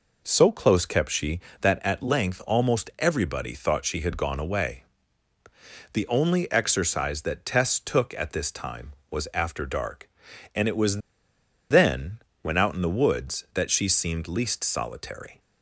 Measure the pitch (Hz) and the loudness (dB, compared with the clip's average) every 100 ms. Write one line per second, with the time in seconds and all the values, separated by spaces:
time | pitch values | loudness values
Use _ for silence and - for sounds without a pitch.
0 | _ _ - - 196 - 123 92 - - | _ _ -4 6 6 8 4 4 4 -2
1 | 78 - 76 85 - - 98 90 98 95 | 0 -4 -4 -4 -10 0 2 2 -2 -2
2 | - 139 92 87 - 113 123 117 - - | -2 0 0 -4 0 2 2 0 -2 -2
3 | 165 147 82 69 60 60 - 76 - 85 | 0 0 -2 -2 -6 -4 -2 0 -2 -4
4 | 85 - 73 67 80 101 67 60 _ _ | -4 -2 -4 -2 -4 -2 -4 -8 _ _
5 | _ _ _ _ - _ - - - 113 | _ _ _ _ -20 _ -20 -20 -6 -4
6 | - 120 165 180 - 113 110 - 85 - | 0 2 2 2 0 0 0 0 0 -2
7 | 71 73 - 76 - 127 127 - - 139 | -4 -4 -6 -6 -2 0 0 -2 0 0
8 | 123 - - - - - 64 60 64 - | 0 -6 -6 -4 -6 -8 -10 -10 -14 -18
9 | _ 76 73 87 82 - 71 71 57 - | _ -6 -4 -4 -4 -4 -4 -4 -6 -10
10 | - _ - - - - 110 104 107 104 | -20 _ -20 -20 -8 -2 0 2 0 0
11 | - _ _ _ _ _ _ 156 135 64 | -8 _ _ _ _ _ _ 6 6 2
12 | 73 110 _ _ 82 85 101 92 87 101 | -6 -10 _ _ -2 2 2 2 -2 2
13 | 135 64 65 - - - 85 - 98 - | 2 2 -4 -10 -6 -4 0 0 0 0
14 | 85 82 80 90 117 - - - 58 62 | -2 -4 -4 -4 -4 -4 -4 -4 -6 -8
15 | - - - - _ _ | -12 -12 -14 -20 _ _